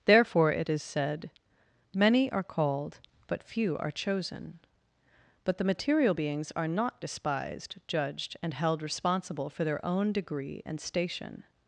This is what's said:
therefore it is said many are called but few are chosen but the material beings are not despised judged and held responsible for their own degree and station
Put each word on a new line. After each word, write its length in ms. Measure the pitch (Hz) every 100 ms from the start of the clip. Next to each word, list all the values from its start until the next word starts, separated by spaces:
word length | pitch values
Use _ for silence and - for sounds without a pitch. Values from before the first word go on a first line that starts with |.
therefore 460 | - 214 233 170 156
it 180 | - 160
is 120 | 151
said 480 | - 151 143 151 160 _ _ _ _ _ _
many 380 | 190 208 247 262
are 120 | 196
called 560 | 180 - 147 139 151 - - _ -
but 160 | 170
few 340 | - 226 214 147
are 140 | 151
chosen 680 | - - 196 175 - 160 165 _ _ _ _ _ _ _ _
but 140 | - 180
the 60 |
material 500 | 190 185 - 311 254
beings 400 | 160 151 147 151 156
are 100 | 160
not 320 | 175 247 _
despised 760 | - - 151 139 131 - - - -
judged 500 | 165 139 151 - -
and 120 | 165
held 280 | 131 160 160
responsible 680 | 156 - 175 185 - 143 143
for 160 | -
their 200 | 156 147
own 280 | - 185 208
degree 500 | 202 175 147 143 151
and 160 | - 156
station 640 | - 175 175 - - - - _